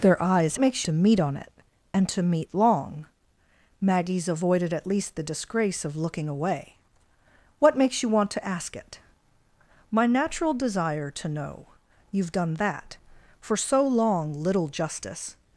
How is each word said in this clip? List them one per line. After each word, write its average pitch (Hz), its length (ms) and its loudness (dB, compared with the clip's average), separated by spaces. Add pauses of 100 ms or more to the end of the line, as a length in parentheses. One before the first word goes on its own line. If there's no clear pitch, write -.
Their 185 200 6
eyes 170 380 2
makes 262 260 0
to 165 80 0
meet 196 260 6
on 143 180 -2
it, - 140 -14 (420)
and 190 180 2
to 180 120 -2
meet 170 320 -2
long; 156 520 0 (760)
Maggie's 180 480 0
avoided 175 440 0
at - 140 -6
least 196 300 -4
the 165 60 -6
disgrace 196 600 -4
of 151 120 -6
looking 156 320 -4
away. 151 480 -4 (840)
"What 294 180 6
makes 262 260 2
you 240 80 0
want 208 220 4
to - 140 -6
ask 185 300 -8
it?" - 240 -18 (880)
"My 226 160 4
natural 311 460 0
desire 170 580 -2
to - 180 -8
know. 151 400 -8 (420)
You've 190 220 -2
done 170 220 0
that, 190 440 -6 (420)
for 214 160 -2
so 277 300 2
long, 185 560 0
little 180 260 0
justice." - 680 -8 (220)